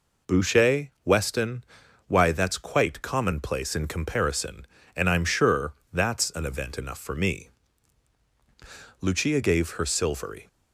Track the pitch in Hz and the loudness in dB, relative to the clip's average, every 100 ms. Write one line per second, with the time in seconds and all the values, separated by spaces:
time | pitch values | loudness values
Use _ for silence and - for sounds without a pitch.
0 | _ _ - 90 92 117 120 143 143 _ | _ _ 2 2 6 6 6 2 -4 _
1 | - 101 - - 113 123 - - _ _ | 2 2 2 -2 -4 -6 -14 -20 _ _
2 | _ 95 85 80 92 - - 147 110 - | _ 4 4 2 -2 -2 -2 0 0 -4
3 | - 131 104 78 - 67 67 82 76 85 | -6 -2 -2 -4 -4 -4 -4 -4 -4 -4
4 | 78 120 78 69 - - - _ _ - | -4 -2 -2 -2 -8 -12 -20 _ _ -2
5 | 90 87 85 - 139 73 73 - _ 85 | 2 2 0 2 2 2 -2 -10 _ -2
6 | 110 117 - - 71 67 64 - 67 58 | -2 -2 -4 -4 -6 -6 -8 -8 -10 -12
7 | - 73 95 65 - _ _ _ _ _ | -8 -2 -2 -2 -12 _ _ _ _ _
8 | _ _ _ _ _ _ - - - _ | _ _ _ _ _ _ -20 -20 -20 _
9 | 95 90 143 147 101 85 85 - 78 - | -2 0 0 2 4 2 0 -4 -4 0
10 | 82 71 50 55 - _ _ | -2 -2 -8 -12 -20 _ _